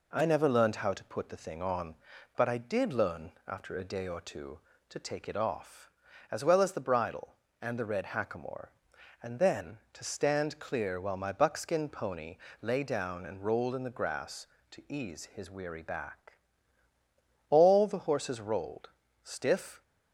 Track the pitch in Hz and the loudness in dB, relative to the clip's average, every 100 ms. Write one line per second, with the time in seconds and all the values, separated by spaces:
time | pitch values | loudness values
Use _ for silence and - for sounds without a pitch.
0 | _ - 160 156 151 120 113 - 107 95 | _ 0 2 4 6 6 4 4 -2 -2
1 | - - - 90 - 80 92 90 85 80 | -6 -8 -6 -10 -10 -4 -2 -2 -4 -12
2 | - - - - 120 120 117 226 262 123 | -20 -20 -12 2 2 2 -2 -2 0 2
3 | 98 85 80 - - 95 - 87 95 98 | 2 0 -10 -14 -10 -10 -6 -8 -6 -6
4 | 92 85 - 85 69 73 _ _ _ - | -4 -6 -10 -12 -12 -14 _ _ _ -12
5 | - 92 - 95 110 80 - - - _ | -8 -8 -6 -2 -2 -2 -12 -20 -20 _
6 | _ - - 110 143 185 185 - 131 123 | _ -20 -8 0 4 6 6 0 2 2
7 | 104 - - _ _ _ 117 120 107 101 | 2 -4 -12 _ _ _ -6 -4 0 -2
8 | - 113 98 90 - - - _ _ - | 0 -4 -4 -8 -10 -12 -14 _ _ -20
9 | - - 120 120 185 120 85 107 _ - | -20 -14 -10 2 2 2 -6 -16 _ -12
10 | - - 143 147 151 - - 127 101 90 | -8 0 2 4 0 -4 -4 -2 0 -2
11 | 98 95 98 98 156 - - 165 151 - | -4 -4 -4 2 2 2 -4 -2 -2 -4
12 | 104 82 80 - - - 110 127 139 113 | -6 -4 -10 -14 -20 -8 -2 -2 0 -2
13 | 92 90 87 95 101 113 123 131 127 113 | -2 -6 -8 -6 0 0 0 -4 -6 -2
14 | 87 76 69 - - _ _ - - 147 | -2 -2 -6 -12 -16 _ _ -20 -10 -8
15 | 110 76 - - 92 95 87 82 80 85 | -6 -10 -12 -12 -12 -8 -8 -8 -6 -6
16 | 71 - - _ _ _ _ _ _ _ | -8 -14 -20 _ _ _ _ _ _ _
17 | _ _ _ _ _ 151 180 202 208 190 | _ _ _ _ _ 8 10 8 4 -2
18 | - 143 - 117 104 104 73 - - _ | 0 -2 -2 -6 -2 -2 -2 -12 -18 _
19 | _ _ - - 123 185 - - _ _ | _ _ -16 -4 0 0 -2 -20 _ _
20 | _ | _